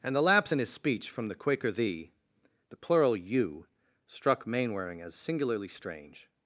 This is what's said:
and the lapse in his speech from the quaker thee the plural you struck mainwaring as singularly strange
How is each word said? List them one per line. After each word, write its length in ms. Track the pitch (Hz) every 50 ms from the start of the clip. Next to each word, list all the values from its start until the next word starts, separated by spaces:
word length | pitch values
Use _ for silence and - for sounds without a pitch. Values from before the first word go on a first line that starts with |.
| -
and 120 | 131 135
the 60 | 139
lapse 320 | 151 180 196 208 202 -
in 80 | 165 139
his 100 | 117 -
speech 400 | - - - 151 160 - - -
from 180 | - - 113
the 80 | 107 92
quaker 360 | - - 143 139 135 - 113
thee 400 | 95 110 117 104 85 80 80 - _ _ _ _ _ _ _ _ _ _ _ _
the 80 | -
plural 400 | _ - - 170 165 147 127 113
you 500 | 98 87 95 117 131 113 82 73 80 87 _ _ _ _ _ _ _ _
struck 400 | _ - - - 139 131 - -
mainwaring 540 | 110 117 123 127 117 104 98 92 90 87 85
as 140 | 85 85 -
singularly 540 | - - - 165 156 143 123 113 104 101 92
strange 600 | - - - 98 82 76 73 73 - - - _ _ _ _